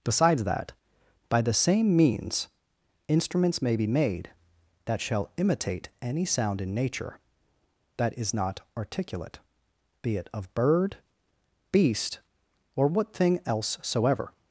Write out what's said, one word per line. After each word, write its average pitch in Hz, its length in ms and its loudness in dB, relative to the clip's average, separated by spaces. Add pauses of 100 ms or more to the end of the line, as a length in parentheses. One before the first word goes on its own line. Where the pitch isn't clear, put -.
Besides 156 400 4
that, 90 300 -2 (560)
by 117 120 4
the 113 120 2
same 202 420 2
means - 520 2 (600)
Instruments 170 540 0
may 120 140 2
be 110 120 0
made, 110 420 0 (560)
that 113 160 -2
shall 104 340 -4
imitate 143 540 -2 (120)
any 131 220 -4
Sound 104 380 -2
in 95 120 -4
Nature, 113 460 -6 (760)
that 117 200 -2
is 117 160 -4
not 98 280 -4 (160)
Articulate, - 640 -8 (600)
be 113 140 -2
it 90 180 -6
of 101 220 -10
Bird, 165 420 2 (760)
Beast, 156 460 0 (560)
or 139 120 2
what 202 260 -2
thing 180 320 2
else - 360 -2
soever. - 520 0 (160)